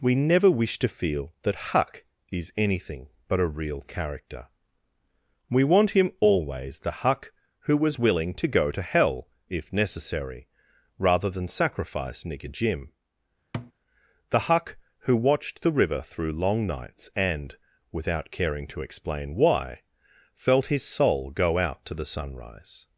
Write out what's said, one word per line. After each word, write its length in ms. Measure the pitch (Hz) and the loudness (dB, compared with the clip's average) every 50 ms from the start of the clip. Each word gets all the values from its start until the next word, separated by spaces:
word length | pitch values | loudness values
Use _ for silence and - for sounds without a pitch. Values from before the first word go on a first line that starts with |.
| 131 | 2
We 120 | 127 127 | 2 2
never 340 | 131 143 156 170 180 190 190 | 4 4 4 4 6 6 6
wish 300 | 160 113 117 110 - - | 6 6 0 -2 0 -2
to 80 | - | -2
feel 440 | 117 - - 95 80 73 71 69 71 _ _ - | -2 0 -2 -2 -2 -2 -2 -4 -8 _ _ -4
that 300 | 104 98 - - - - | -4 -4 -4 -8 0 0
Huck 320 | 156 - - - - _ _ _ _ _ _ | 0 0 0 -8 -20 _ _ _ _ _ _
is 200 | 98 90 82 - _ | -6 -6 -6 -6 _
anything 520 | - 107 101 95 87 - - 78 67 65 - _ _ _ | -2 0 0 0 -2 -4 -10 -12 -12 -12 -20 _ _ _
but 120 | _ 98 92 | _ 0 2
a 160 | 90 82 73 | 2 0 0
real 260 | 78 78 76 73 69 | -4 -4 -4 -4 -6
character. 640 | - - - 90 82 76 71 65 _ _ - 62 - _ _ _ _ _ _ _ _ _ _ _ _ _ _ _ _ _ _ _ _ | -8 -10 -8 -6 -4 -4 -6 -8 _ _ -14 -14 -14 _ _ _ _ _ _ _ _ _ _ _ _ _ _ _ _ _ _ _ _
We 160 | _ 120 131 135 | _ 2 2 4
want 280 | 143 175 202 220 196 | 6 6 6 6 6
him 200 | - 196 185 - - _ | 4 2 2 2 2 _
always 600 | - - 101 90 78 69 67 65 65 67 65 - | 4 4 4 4 2 -2 -6 -8 -8 -10 -10 -6
the 220 | - 85 - - | -6 -6 -6 0
Huck 300 | - 127 135 - - - _ _ _ _ _ _ _ | 0 0 0 0 -6 -20 _ _ _ _ _ _ _
who 120 | - 147 | 0 2
was 220 | 147 151 156 139 110 | 2 2 0 0 2
willing 340 | 117 113 92 82 82 87 87 | 2 4 4 2 0 -2 -2
to 140 | - - | -4 -4
go 240 | 147 117 92 76 73 | 2 2 2 2 2
to 100 | 71 - | -2 -4
hell 460 | 92 - - 170 147 85 65 62 - _ _ _ _ | -8 0 2 2 4 4 0 -4 -10 _ _ _ _
if 240 | _ 92 80 - - | _ -6 -6 -6 -4
necessary, 760 | - 101 107 95 - 82 - - - 78 69 65 64 62 - _ _ _ _ _ _ _ _ _ _ | -2 0 0 0 -2 -8 -6 -4 -4 -4 -4 -6 -10 -12 -16 _ _ _ _ _ _ _ _ _ _
rather 320 | - 95 90 90 90 98 98 | 0 2 4 4 4 2 -2
than 180 | 90 95 90 | -4 -4 -6
sacrifice 760 | 90 - - 170 151 - - 90 - - 73 67 64 58 - - | -4 -2 -2 -2 -2 -2 -6 -8 -6 -6 -6 -6 -6 -10 -10 -8
Nigger 280 | 85 76 71 - 76 | -8 -8 -8 -10 -12
Jim; 420 | - - 110 113 92 71 65 - _ _ _ _ _ _ _ _ _ _ _ _ - 120 - - _ _ _ _ _ _ _ _ _ _ _ _ | -6 -2 -2 -2 -2 -4 -8 -14 _ _ _ _ _ _ _ _ _ _ _ _ -10 -10 -10 -12 _ _ _ _ _ _ _ _ _ _ _ _
the 120 | - 113 | -2 -2
Huck 360 | - - 165 165 - - - - _ _ _ _ _ - | 2 2 0 0 0 -4 -20 -20 _ _ _ _ _ 2
who 80 | 123 | 2
watched 460 | 113 113 135 147 143 - - - - | 4 4 2 2 2 -2 -10 -12 -2
the 100 | - 165 | -2 0
river 300 | 156 135 101 80 76 67 | 4 4 2 2 2 -4
through 300 | - - - - 82 78 | -4 -8 -6 -4 -4 -4
long 340 | 78 78 90 95 107 113 110 | -2 0 0 0 0 0 0
nights, 420 | 92 76 64 60 - _ - - - _ | -2 -4 -6 -8 -14 _ -12 -14 -8 _
and, 400 | 101 95 92 82 73 71 69 - _ _ _ _ _ _ _ - | -2 0 0 0 -2 -6 -10 -14 _ _ _ _ _ _ _ -8
without 360 | 82 76 87 85 80 - - | -4 -2 -2 -2 -2 -4 -8
caring 380 | - - 90 80 73 73 71 | -4 -2 -2 -2 -2 -4 -8
to 140 | - - - | -10 -8 -10
explain 540 | 67 - - - _ 82 76 73 71 71 73 | -10 -10 -12 -10 _ -6 -6 -6 -6 -6 0
why, 480 | 98 143 170 127 71 65 64 60 - _ _ _ _ _ _ _ _ _ _ _ | 2 2 4 4 2 -2 -6 -12 -16 _ _ _ _ _ _ _ _ _ _ _
felt 320 | - - - 131 135 131 | -4 2 4 4 4 4
his 180 | - 147 135 - | 2 -2 -2 -2
soul 480 | - - - 147 117 78 67 67 69 | -4 0 2 4 4 4 2 -2 -6
go 260 | 67 - 90 85 82 | -2 0 2 2 2
out 280 | 90 90 80 65 _ _ | 2 0 0 -4 _ _
to 80 | - - | -10 -8
the 120 | 78 76 | -6 -6
sunrise. 840 | - - - 73 69 65 62 58 57 57 52 _ - - - - _ _ | -6 -6 -6 -6 -8 -10 -12 -14 -16 -18 -20 _ -18 -18 -18 -20 _ _